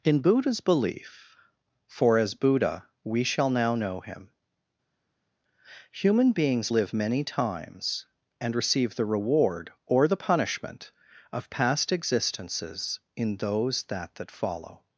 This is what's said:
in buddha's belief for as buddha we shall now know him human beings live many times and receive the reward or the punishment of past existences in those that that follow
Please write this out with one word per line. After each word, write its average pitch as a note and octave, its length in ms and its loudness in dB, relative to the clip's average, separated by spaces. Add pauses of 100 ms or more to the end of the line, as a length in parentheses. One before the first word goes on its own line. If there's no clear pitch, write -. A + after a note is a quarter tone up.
in D3+ 160 4
buddha's A3+ 420 2
belief - 760 -2 (480)
for A#2 320 4
as G#2+ 160 2
buddha A2+ 540 0 (160)
we A2+ 200 -2
shall C3+ 280 0
now A#2 240 2
know G2 240 -4
him F#2+ 320 -14 (1600)
human A3+ 400 4
beings C3+ 400 0
live A2+ 260 2
many A2+ 300 0
times F#2 840 -6 (340)
and A#2 160 -2
receive A#2+ 400 -2
the A#2 80 0
reward G#2 680 0 (160)
or C3+ 220 4
the F#3+ 140 0
punishment - 680 -2 (400)
of - 180 -8
past C#3+ 440 0
existences - 1040 -4 (160)
in G#2+ 220 -4
those A2 480 -2
that F2+ 320 -8
that - 160 -12
follow E2+ 500 -8 (140)